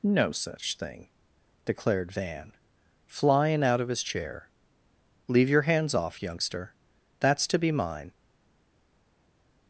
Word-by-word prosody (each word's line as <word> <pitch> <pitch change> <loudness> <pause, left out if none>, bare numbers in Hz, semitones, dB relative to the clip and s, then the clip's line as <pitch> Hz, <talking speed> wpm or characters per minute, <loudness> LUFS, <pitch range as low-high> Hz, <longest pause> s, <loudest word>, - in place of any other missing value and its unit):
"No 205 -1 +3
such - - -4
thing," - - -12 0.5
declared 90 -2 -2
Van, 90 -7 -8 0.5
flying 145 +1 +3
out 120 -2 +4
of 125 0 -3
his 120 -1 -1
chair. - - -6 0.8
"Leave 125 +1 +5
your 145 +1 +6
hands 155 -1 +2
off, 85 +3 -3
youngster! 90 0 -5 0.4
that's 140 +1 +4
to 180 - +1
be 165 -1 +2
mine." 80 - -4
125 Hz, 120 wpm, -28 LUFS, 90-150 Hz, 0.8 s, your